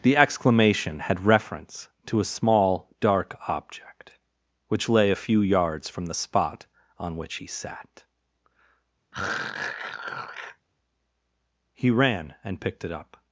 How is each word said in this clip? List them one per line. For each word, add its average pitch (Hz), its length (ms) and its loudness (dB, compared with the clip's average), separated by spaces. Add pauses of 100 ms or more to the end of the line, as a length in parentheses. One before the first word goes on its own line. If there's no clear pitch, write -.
The 139 140 6
exclamation 110 800 4
had 92 280 0
reference - 600 0 (180)
to 113 120 0
a 98 60 0
small 98 640 0 (100)
dark 98 380 0 (100)
object - 680 -10 (500)
which - 220 -4
lay 107 220 4
a 92 100 0
few 107 200 2
yards 90 480 0
from 90 180 -8
the 80 80 -8
spot 80 520 -4 (320)
on 85 200 -8
which 78 180 -10
he - 140 -14
sat. - 560 -14 (3750)
He 127 160 2
ran 113 520 2
and 95 180 -8
picked - 240 -6
it 87 60 -8
up. 78 280 -12 (140)